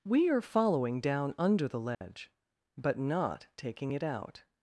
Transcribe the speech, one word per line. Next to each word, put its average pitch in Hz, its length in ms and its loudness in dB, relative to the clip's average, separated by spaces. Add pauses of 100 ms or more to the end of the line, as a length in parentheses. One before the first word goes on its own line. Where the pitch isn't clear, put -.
We 285 260 4
are 269 120 4
following 143 580 2
down 143 380 0
under 180 300 4
the 120 120 -4
ledge, 113 520 -8 (440)
but 135 220 -2
not 135 480 -2 (120)
taking 135 340 -6
it 143 140 -4
out. 127 380 -6 (200)